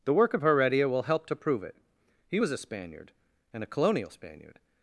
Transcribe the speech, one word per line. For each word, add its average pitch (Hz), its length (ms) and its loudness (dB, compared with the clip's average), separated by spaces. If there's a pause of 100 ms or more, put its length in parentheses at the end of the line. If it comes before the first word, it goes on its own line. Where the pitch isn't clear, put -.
The 135 120 0
work 214 180 4
of 190 80 -2
Heredia 139 480 4
will 127 140 0
help 156 240 -2
to 147 80 -2
prove 127 280 -2
it. 82 120 -12 (520)
He 185 120 -2
was 196 160 0
a 123 40 -4
Spaniard, 90 540 -12 (420)
and 110 120 -6
a - 80 -14
Colonial 143 380 0
Spaniard. 78 500 -20 (220)